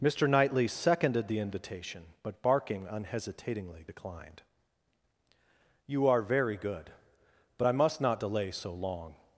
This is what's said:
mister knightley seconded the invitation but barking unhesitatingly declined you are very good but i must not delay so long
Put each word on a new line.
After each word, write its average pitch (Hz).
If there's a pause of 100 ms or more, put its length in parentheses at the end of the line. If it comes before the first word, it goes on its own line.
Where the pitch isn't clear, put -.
mister 147
knightley 135
seconded 127
the 110
invitation 95 (160)
but 104
barking 123
unhesitatingly 104
declined 82 (1400)
you 139
are 123
very 117
good 95 (640)
but 127
i 123
must 151
not 117
delay 104
so 87
long 87 (200)